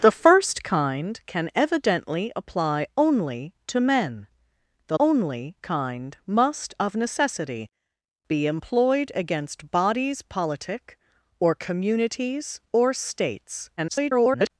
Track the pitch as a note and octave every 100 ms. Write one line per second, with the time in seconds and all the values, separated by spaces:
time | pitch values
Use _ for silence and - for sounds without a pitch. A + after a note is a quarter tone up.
0 | A3 - E4 F#4+ - - - E3+ C#3+ C3+
1 | E3+ A3+ - F3 D#3+ - D4+ D#4+ A#3 F3
2 | - E3 G#3+ - - F3+ D#3+ D3 D3+ -
3 | D#4 C4 D3+ A#2+ D3 _ - B3 B3+ C4+
4 | D#3+ A2+ G2+ _ _ _ _ _ _ D#3
5 | D4+ D4 E3+ B2 C3+ - - D#3+ C3 B2
6 | C3 - - G#3 C4 D4 - - G3+ A3
7 | A#3 - C#4+ - D3 A#2 G#2+ _ _ _
8 | _ _ _ D3+ D3 D#3+ - A#3+ B3+ C#4
9 | C#4+ - E3+ D#3+ D3 - D3 F3 F#3+ A#3
10 | C4+ C#4 - F#3+ E3 D3 - A3 - -
11 | _ _ _ _ E3+ D#3+ - F3+ G3 A3+
12 | A3+ - B3+ C#4 - - _ A3+ B3 C4
13 | - - D#3+ G2+ - - - - D#3+ -
14 | C#4+ B3+ A#3+ E3 A3